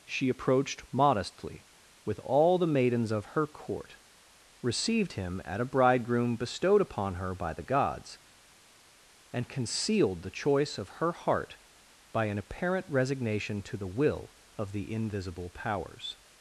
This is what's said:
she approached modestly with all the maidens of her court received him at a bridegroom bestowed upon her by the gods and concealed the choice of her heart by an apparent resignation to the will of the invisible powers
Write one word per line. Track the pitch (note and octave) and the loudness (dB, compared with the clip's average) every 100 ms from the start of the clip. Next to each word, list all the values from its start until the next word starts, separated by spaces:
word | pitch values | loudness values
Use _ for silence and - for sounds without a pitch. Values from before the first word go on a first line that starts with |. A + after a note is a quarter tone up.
she | - - C3 | -6 0 0
approached | A#2+ - C3 C#3 - - | 2 4 4 2 -6 -4
modestly | B2 C#3+ A2 F2+ - - - - - - - | 4 4 4 0 -8 -12 -12 -18 -20 -20 -8
with | - G#2 | -6 -6
all | - C3+ E3 F3+ | 2 4 6 6
the | F3 | 4
maidens | C#3 B2 A#2+ A2 | 4 4 4 2
of | A2 - | -2 -2
her | D#3 D3 | -2 -2
court | - - G2+ - - - - - - - - | -6 -8 -8 -8 -20 -20 -20 -20 -20 -20 -4
received | B2 - - A3+ F#3 | -2 0 0 0 0
him | - F#2 F#2 | -2 -4 -6
at | - G2 | -4 -4
a | |
bridegroom | B2+ C3+ B2+ B2+ A#2 A#2+ A#2+ A2+ | 0 4 6 6 2 0 2 -2
bestowed | A#2+ - F3 G#3 | -4 -2 4 4
upon | F3+ - G2 | 4 -2 -4
her | F2+ F#2 | -2 -4
by | F#2 E2+ | -4 -4
the | D#2 | -6
gods | D2+ C3+ G2+ - - - - - - - - - - - - - - | -2 0 2 -2 -12 -20 -20 -20 -20 -20 -20 -20 -20 -20 -20 -20 -8
and | A#2+ A#2+ | -6 -6
concealed | - A2+ - - G#3+ A#2+ F2+ | -6 -4 -2 0 4 2 2
the | F#2 | -8
choice | - D3 C#3+ D3 - | -4 2 2 2 -4
of | G2 | -10
her | - E3 | -2 -2
heart | E3+ - G#2+ - - - - - - - | 0 0 0 -2 -12 -20 -20 -20 -20 -6
by | A2+ G#2+ | -2 -2
an | G#2 | -2
apparent | - - F3+ F#3 - | -6 -4 -2 -2 0
resignation | C3+ C3 C#3 A#2 G#2+ - G#2 | 0 0 0 -2 -2 -2 -6
to | - F#2+ | -6 -8
the | G2 | -6
will | G2+ D3 E2+ - - - - | 2 2 0 -8 -18 -16 -8
of | G2+ | -6
the | G#2 - | -6 -4
invisible | A2 A2 G2+ F#2 F2+ F2+ | -4 -4 -4 -6 -8 -10
powers | - A2+ G2+ G1+ - - - - - | -8 -4 -4 -6 -10 -12 -14 -20 -20